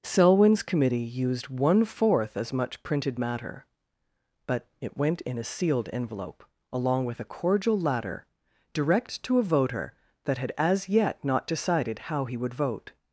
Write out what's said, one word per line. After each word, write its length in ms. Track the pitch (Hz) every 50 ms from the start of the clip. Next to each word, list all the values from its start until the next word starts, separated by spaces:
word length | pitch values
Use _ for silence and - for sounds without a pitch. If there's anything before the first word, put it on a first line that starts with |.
| -
Selwyn's 600 | - - 196 175 180 190 196 208 214 220 208 -
committee 340 | - 185 160 135 131 123
used 520 | 120 120 117 120 127 127 127 127 123 - -
one 360 | 131 127 135 151 185 214 226
fourth 500 | 214 - - 226 220 185 120 107 - -
as 160 | 101 117 -
much 320 | - 127 123 - - - _
printed 360 | - 151 143 135 143 123
matter, 480 | 120 123 120 120 120 123 - - - - _ _ _ _ _ _ _ _ _ _ _ _ _ _ _ _
but 180 | - 127 117 _ _ _ _
it 160 | 131 - -
went 240 | - 143 151 175 -
in 160 | - - 123
a 60 | 117 117
sealed 460 | - - - 180 165 143 123 107 - -
envelope, 500 | 123 123 107 110 98 95 85 - _ - _ _ _ _ _ -
along 320 | 127 123 127 127 131 131
with 140 | 120 117 -
a 60 | 120
cordial 540 | _ - - - 175 196 208 - 226 220 196
ladder, 460 | 170 151 127 120 107 98 - - _ _ _ _ _ _ _ _ _ _ _
direct 480 | 156 143 143 175 233 - - - - -
to 160 | - 254 247
a 40 | 226
voter 500 | 180 160 143 131 - 120 104 73 - _ _ _ _ _ _ _
that 120 | - 135
had 140 | 123 131 123 -
as 320 | - 156 170 190 196 - -
yet 340 | 196 220 214 151 - _ -
not 240 | 139 131 127 -
decided 520 | - 165 156 - - 175 160 131 117 110 -
how 260 | - - 156 143 135
he 120 | 117 120
would 160 | 117 123 123 123
vote. 380 | 127 147 131 110 - _ - _ _ _ _